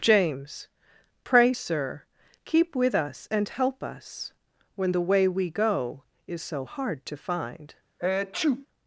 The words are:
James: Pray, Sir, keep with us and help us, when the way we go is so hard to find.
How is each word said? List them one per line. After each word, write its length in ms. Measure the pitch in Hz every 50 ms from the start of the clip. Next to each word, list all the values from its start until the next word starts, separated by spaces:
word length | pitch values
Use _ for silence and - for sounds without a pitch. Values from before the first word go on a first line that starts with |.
James: 640 | - 226 220 202 185 160 139 139 139 - - - - _ _ _ _ _ _ _ _ _ _ _ _
Pray, 300 | - - 247 240 254
Sir, 540 | 254 - - - 165 151 139 131 143 147 _ _ _ _ _ _ _ _ _
keep 280 | - - 320 - -
with 220 | - 254 247 254 220
us 320 | 175 147 143 - - - -
and 160 | 220 208 208 -
help 340 | - - 254 269 262 _
us, 480 | - 127 131 131 - - - - - - _ _ _ _ _ _ _ _ _
when 160 | - 190 180
the 100 | 180 180
way 240 | 175 175 196 196 190
we 240 | 190 175 190 185 170
go 540 | 165 - 214 226 196 147 127 120 123 135 _ _ _ _ _
is 160 | - 175 160
so 240 | - - 165 139
hard 440 | 131 - - - 269 233 160 131 _
to 100 | - 143
find. 580 | 143 - - 175 170 131 120 127 - 151 147 - _ _ _ _ _ 175 185 190 196 196 190 - - - 311 240 - - _ _ _ _